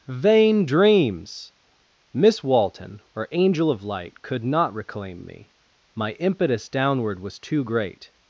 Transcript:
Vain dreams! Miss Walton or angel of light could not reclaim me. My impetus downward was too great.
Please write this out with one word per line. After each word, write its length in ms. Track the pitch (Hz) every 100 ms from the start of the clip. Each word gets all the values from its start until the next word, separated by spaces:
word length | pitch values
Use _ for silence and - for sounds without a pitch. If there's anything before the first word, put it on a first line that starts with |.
| -
Vain 580 | 127 185 220 220 214
dreams! 880 | 156 147 208 208 131 87 87 - - _ _ _ _ _ _
Miss 320 | 127 208 214
Walton 560 | 135 127 98 - 90 104 _
or 140 | 110 110
angel 380 | 170 190 156 160
of 120 | 110
light 400 | 101 98 87 _
could 220 | - 127
not 300 | 117 156 151
reclaim 500 | 107 - 107 98 87
me. 260 | 87 85 95 _ _ _ _
My 180 | - 107
impetus 560 | - 175 190 170 113 -
downward 520 | 135 135 135 110 92
was 180 | 95 -
too 260 | - 156
great. 460 | 117 113 98 - - _